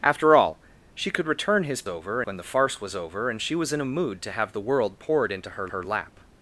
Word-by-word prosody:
After 155 +2 +7
all, 80 - +6 0.4
she 195 - -2
could 180 -3 -1
return 195 +7 +3
his 135 -6 -4
over 85 +9 -4
when 100 -3 -8
the 85 - -11
farce 135 +6 +1
was 100 -1 -7
over, 85 +9 -4
and 110 -3 -4
she 155 - -1
was 165 -3 -1
in 150 - 0
a 135 -2 -3
mood 130 - -3
to - - -6
have 110 -3 -2
the - - -6
world 105 -4 0
poured 155 - +1
into 95 -2 -7
her 95 -2 -7
her 95 0 -6
lap. - - -5
130 Hz, 255 wpm, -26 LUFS, 95-155 Hz, 0.4 s, After